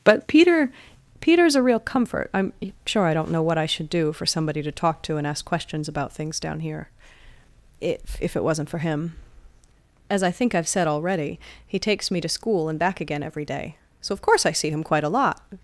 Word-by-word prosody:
But 210 +1 +6
Peter 315 -4 +7 0.5
Peter's 335 -1 +6
a 265 - +6
real 250 -3 +4
comfort. 235 +1 -2
I'm 195 -1 0 0.3
sure 210 -4 +2
I 160 - +3
don't 155 0 -1
know 165 -1 +1
what 165 0 +1
I 155 0 +1
should 160 -1 -2
do 160 -3 +1
for 155 - -9
somebody 155 -2 0
to 150 - -5
talk 165 +1 -1
to 155 - -3
and 145 -1 -3
ask 145 0 -4
questions 155 -3 -4
about 145 -2 -5
things 155 +1 -5
down 155 - -6
here, 155 -1 -8 0.9
if - - -5
if - - -4
it - - -1
wasn't 155 -2 -1
for 170 - -6
him. 165 0 -3 1.0
As 200 -1 +1
I 180 - +3
think 240 +5 0
I've 170 -3 0
said 175 -1 +2
already, 155 0 -2 0.3
he 195 - -4
takes 205 0 0
me 180 - 0
to 165 - -4
school 175 -1 0
and 160 0 -4
back 180 +3 0
again 150 -3 -5
every 150 0 -8
day; 155 - -8 0.3
so - - -3
of 195 - -9
course 445 -1 +5
I - - +4
see 155 -1 0
him 155 +1 -3
quite 155 -1 +1
a 150 - 0
lot. 260 +2 +2
165 Hz, 225 wpm, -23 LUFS, 155-200 Hz, 1.0 s, Peter